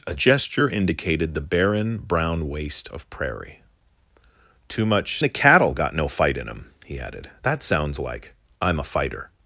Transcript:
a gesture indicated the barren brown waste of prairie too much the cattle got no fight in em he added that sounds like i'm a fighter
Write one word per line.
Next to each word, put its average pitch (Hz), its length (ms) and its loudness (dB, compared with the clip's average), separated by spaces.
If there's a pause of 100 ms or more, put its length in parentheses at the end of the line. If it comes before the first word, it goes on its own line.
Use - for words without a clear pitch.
a - 80 -8
gesture 139 560 4
indicated 82 640 0
the 78 80 -2
barren 104 560 0
brown 82 520 -2
waste 76 400 -6
of - 200 -14
prairie 53 540 -10 (1040)
too - 180 -2
much 107 380 2
the 151 60 2
cattle 143 460 6
got 78 220 -2
no 76 120 0
fight 73 300 2
in 58 100 -8
em 52 240 -16 (140)
he 67 140 -10
added 50 300 -12 (120)
that 143 200 -2
sounds 73 360 0
like 62 360 -8 (260)
i'm 87 180 2
a 69 60 -2
fighter 69 480 -4 (140)